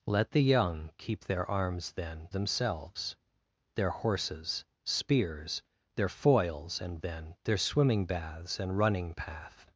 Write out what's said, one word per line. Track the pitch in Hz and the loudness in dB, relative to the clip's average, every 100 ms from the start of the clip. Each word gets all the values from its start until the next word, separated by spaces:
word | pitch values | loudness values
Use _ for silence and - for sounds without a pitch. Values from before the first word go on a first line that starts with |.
| - | 2
Let | 104 110 | 2 4
the | 151 | 4
young | 131 131 90 80 78 - | 6 6 4 0 -8 -10
keep | - 107 | -4 -4
their | - 92 90 | -2 -2 0
arms | 98 92 90 - | 0 0 -2 -6
then | - 85 80 80 | -6 -6 -8 -6
themselves, | 98 101 - 120 80 92 - - - _ _ _ _ _ - | -2 -2 0 0 -2 -8 -10 -10 -10 _ _ _ _ _ -2
their | 95 | 0
horses, | - 117 95 - 80 80 - - _ | 0 0 0 -2 -6 -6 -8 -10 _
spears, | - - - 139 87 78 78 - _ _ _ | -6 -6 2 2 2 -4 -8 -10 _ _ _
their | - 98 | -2 -2
foils | - 147 123 87 76 80 - | 2 6 6 4 -4 -8 -8
and | 95 85 | -6 -6
then, | 87 82 80 - | -6 -6 -10 -8
their | - 104 | 0 0
swimming | - - 139 107 87 | 2 4 4 4 2
baths | 87 82 80 87 - | -2 -4 -10 -8 -6
and | 95 95 | -2 2
running | 107 98 87 | 2 2 -4
path. | - - 78 - - - | -8 -10 -10 -14 -20 -20